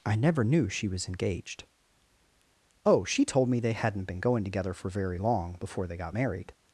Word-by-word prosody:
I 105 - +2
never 140 +3 +4
knew 150 +5 +4
she 100 +2 -2
was 95 -2 -4
engaged." 90 -1 -5 1.2
"Oh, - - +7
she 280 0 +3
told 130 - +3
me 125 -1 +2
they 115 -1 0
hadn't 105 -3 -2
been 95 -1 -8
going 120 -4 +2
together 95 -1 -3
for 95 - -8
very 95 -2 -4
long 95 -4 -1
before 95 +1 -6
they 85 - -9
got 85 0 -8
married. 125 +4 -3
105 Hz, 195 wpm, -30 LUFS, 95-120 Hz, 1.2 s, Oh